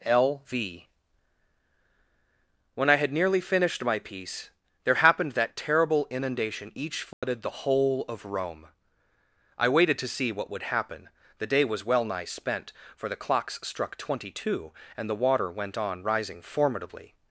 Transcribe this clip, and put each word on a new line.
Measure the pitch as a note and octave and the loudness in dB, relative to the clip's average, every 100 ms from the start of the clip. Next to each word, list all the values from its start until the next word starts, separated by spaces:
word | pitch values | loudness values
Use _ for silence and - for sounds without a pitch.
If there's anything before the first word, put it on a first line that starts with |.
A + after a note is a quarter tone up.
L | A2+ A#2+ C3 C#3+ - | 4 4 4 0 -6
V | B2+ G#2 - - _ _ _ _ _ _ _ _ _ _ _ _ _ _ _ _ _ _ | -6 -6 -10 -20 _ _ _ _ _ _ _ _ _ _ _ _ _ _ _ _ _ _
WHEN | - C#3 | 0 4
I | |
had | D3 D3 | 4 4
nearly | D3 F#3+ F#3+ | 2 2 2
finished | - F#3 F3 - | 2 2 2 0
my | B2 A2 | 0 -2
piece, | - F#2+ F#2 - - _ _ _ | -4 -12 -10 -12 -14 _ _ _
there | - | 0
happened | B2+ D#3+ E3+ D#3+ | 6 6 6 0
that | B2 A2+ | 0 -2
terrible | - - D#3 D#3+ D3+ - | -2 0 2 4 2 0
inundation | B2+ C3 A#2+ A2 - G#2 | -4 -4 -2 -2 -4 -10
each | - D#3 - | -8 -6 -6
flooded | - - - A#2+ | -10 -6 -4 -4
the | - - | -6 -4
whole | C#3 C3+ C3+ C3 | 2 4 4 0
of | - A2+ | -4 -8
Rome. | G2+ G2 F2+ D#2 D#2 _ _ _ _ _ _ _ _ - | -4 -2 -4 -8 -18 _ _ _ _ _ _ _ _ 0
I | A#2+ | 4
waited | D3 F3 C#3+ | 6 4 2
to | B2 | -4
see | - B2+ | -2 -2
what | G2+ - | -2 -6
would | G2 | -6
happen; | - A#2+ - D#2+ - _ _ _ | -2 -2 -2 -10 -14 _ _ _
the | |
day | G#2+ C3+ | 0 2
was | C3 G#2 | 2 0
well | G2+ B2 | 2 2
nigh | A2+ F#2 | 2 -4
spent, | E2+ - - G#2 - - - | -6 -8 -4 -4 -6 -20 -20
for | - G#2+ | -10 -8
the | G2 | -6
clocks | - B2+ - - | 0 0 0 -12
struck | - - G#2 | -12 -6 -6
twenty | - - C3+ G2 | -6 -6 -4 -6
two | - A3 D3+ D#2+ - - - | -6 -2 -2 -4 -16 -14 -8
and | A2 | -4
the | G#2+ | 0
water | B2+ C3 F#2 | 2 2 0
went | F#2 G2+ A2+ | -4 -6 -4
on | G#2 F2+ | -4 -2
rising | G2+ A2 G2 E2+ | 0 0 -2 -10
formidably. | - - D3 G#2 F2 E2+ - _ _ | -8 2 2 0 -8 -12 -16 _ _